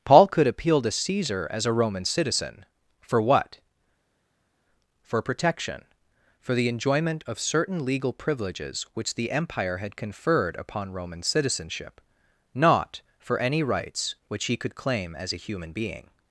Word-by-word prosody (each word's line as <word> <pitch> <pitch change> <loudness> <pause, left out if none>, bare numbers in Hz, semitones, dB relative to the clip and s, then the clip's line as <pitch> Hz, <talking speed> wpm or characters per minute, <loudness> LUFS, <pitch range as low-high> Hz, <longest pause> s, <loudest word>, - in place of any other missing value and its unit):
Paul 150 +8 +12
could 160 -5 +4
appeal 160 -3 +3
to 110 -3 -1
Caesar 180 - -1
as 110 +1 -1
a 115 - +2
Roman 110 -6 0
citizen. - - 0 0.4
For - - +2
what? - - +3 1.4
For - - -1
protection, - - -2 0.6
for 125 0 -2
the 120 0 +3
enjoyment 140 +7 0
of - - -7
certain 165 0 0
legal 130 -1 -1
privileges 110 - -4
which 110 - -3
the 115 0 -3
Empire 130 - -2
had 100 +2 -9
conferred 115 +10 0
upon 100 -3 -8
Roman 85 -2 -9
citizenship, 125 - -1 0.5
not - - +4 0.2
for - - -2
any 145 +6 +1
rights 120 -5 -2
which 105 0 -4
he 120 - 0
could - - -7
claim 105 - -3
as 90 +2 -4
a 85 - -10
human 85 -7 -9
being. 110 +3 -7
120 Hz, 145 wpm, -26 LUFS, 95-150 Hz, 1.4 s, Paul